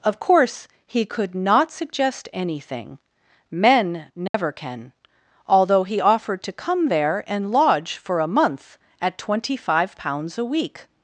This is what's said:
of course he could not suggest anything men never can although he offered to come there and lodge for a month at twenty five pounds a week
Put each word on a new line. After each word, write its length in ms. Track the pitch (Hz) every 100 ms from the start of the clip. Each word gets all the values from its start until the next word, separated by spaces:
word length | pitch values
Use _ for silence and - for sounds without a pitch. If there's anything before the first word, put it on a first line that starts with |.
of 160 | 214 202
course 480 | - 359 247 - - _ _
he 180 | 240
could 300 | 214 - 196
not 360 | 185 190 226 320
suggest 560 | - 302 - 269 254 -
anything 640 | 185 180 151 - 123 98 135 _ _ _ _ _
men 600 | 165 214 262 185 170 143
never 360 | - 185 202 165
can 420 | - 135 123 120 _ _ _ _ _ -
although 360 | 190 185 196
he 180 | 185 208
offered 400 | 175 220 - 185
to 220 | - -
come 240 | - 359 311
there 360 | 160 147 190 -
and 240 | 202 202
lodge 460 | 240 311 160 165 -
for 220 | - 175
a 80 | 156
month 520 | 226 269 135 - - _ _
at 160 | 185 -
twenty 400 | - 208 - 269
five 400 | - 160 190 -
pounds 400 | 156 143 160 196
a 60 |
week 420 | 240 311 196 - - _